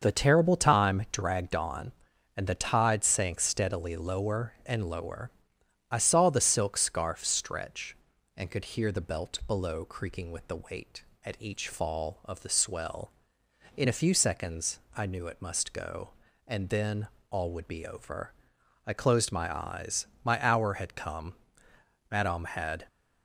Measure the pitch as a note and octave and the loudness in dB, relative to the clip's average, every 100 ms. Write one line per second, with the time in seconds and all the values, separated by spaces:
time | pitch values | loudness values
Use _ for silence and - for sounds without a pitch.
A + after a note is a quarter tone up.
0 | - - C#3+ D#3+ E3+ F3 C#3+ G#2 G2+ F#2+ | 2 4 6 8 8 6 6 8 6 4
1 | A2 - E2+ F#2 F2 D#2+ E2 D2+ - - | -2 -2 0 0 -2 -2 -2 -6 -10 -14
2 | _ _ _ - F#2+ F#2+ - A#2 A2+ G#2+ | _ _ _ -4 -2 -2 2 4 4 4
3 | - - F#2 E2+ - - F#2+ F#2 E2+ E2 | 2 2 0 0 -2 2 0 0 -4 -4
4 | E2+ F#2+ G#2 G#2+ A#2 - - A#2 F2+ E2 | -2 0 0 -2 -4 -10 -4 -2 -2 -4
5 | - - B2+ _ _ _ _ _ _ A#2+ | -6 -8 -10 _ _ _ _ _ _ 2
6 | - E3 F3+ B2 - - G2+ - - E2+ | 6 8 8 6 4 4 2 0 0 0
7 | E2 - - - - - - - - - | -2 -2 -2 -2 -2 -8 -8 -10 -12 -14
8 | _ _ _ - F#2 G2+ - - G#2+ F#2+ | _ _ _ -10 -6 -4 -4 -2 0 0
9 | E2+ D#2+ F2 - - G2+ F2+ D#2+ E2 - | -4 -4 -4 -6 -2 -2 0 -4 -6 -6
10 | F#2+ - E2+ E2 - E2+ - F2+ - - | -6 -6 -8 -10 -8 -10 -6 -10 -10 -18
11 | - _ - - G#2+ - - - D#2+ D#2+ | -20 _ -12 -10 -10 -8 -8 -4 -2 -2
12 | D#2 - - F#2+ - - - F2 E2 - | -4 -6 -12 -10 -2 0 0 -2 -6 -8
13 | - _ _ _ _ _ - - C3 - | -12 _ _ _ _ _ -16 -2 0 2
14 | E3 F3+ A2 - F2+ E2 - - _ - | 2 4 2 0 -6 -4 -6 -6 _ -6
15 | G2+ F#2 E2+ - - - - - G1+ - | -4 -4 -6 -8 -6 -4 -4 -6 -8 -8
16 | F#2+ - _ _ - A2 F#2+ G#2+ G#2+ G#2 | -12 -16 _ _ -6 -4 0 0 2 -2
17 | G#2+ _ _ G2 F2 E2+ D#2 E2 D#2+ - | -4 _ _ -2 -2 -4 -8 -8 -8 -12
18 | - D2 - - _ _ _ _ - G#2 | -8 -8 -8 -14 _ _ _ _ -8 0
19 | C3 A#2+ - F#2 E2+ D#2 E2 F2 F2 - | 4 4 2 -2 -2 -4 -6 -8 -6 -6
20 | - _ A#2+ A#2 A#2+ A#2 G#2+ F#2+ F#2+ - | -6 _ -2 2 4 2 2 -2 -6 -6
21 | - D#2+ E2 - _ _ - - _ _ | -8 -6 -10 -14 _ _ -20 -20 _ _
22 | _ G#2 G2 F2 E2+ - D#2+ D#2+ - _ | _ -2 0 -2 -4 -4 -4 -6 -10 _
23 | _ _ | _ _